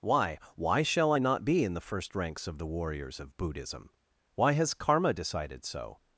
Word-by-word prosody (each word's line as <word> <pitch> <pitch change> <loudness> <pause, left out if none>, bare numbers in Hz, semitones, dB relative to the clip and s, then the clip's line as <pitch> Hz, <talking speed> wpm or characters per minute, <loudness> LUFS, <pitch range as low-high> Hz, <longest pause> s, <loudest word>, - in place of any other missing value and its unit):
Why, - - +2 0.2
why 85 - +2
shall 155 0 +4
I 150 - +5
not 130 +1 +2
be 165 +5 +4
in 95 - -2
the 85 - -6
first - - -7
ranks 85 -4 -4
of 85 -5 -7
the 80 - -7
warriors 80 -4 -6
of 70 -1 -14
Buddhism? 85 -6 -7 0.5
Why 145 - +5
has 155 0 +3
Karma 155 +3 +3
decided 65 -2 -6
so? - - -8
90 Hz, 195 wpm, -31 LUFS, -, 0.5 s, I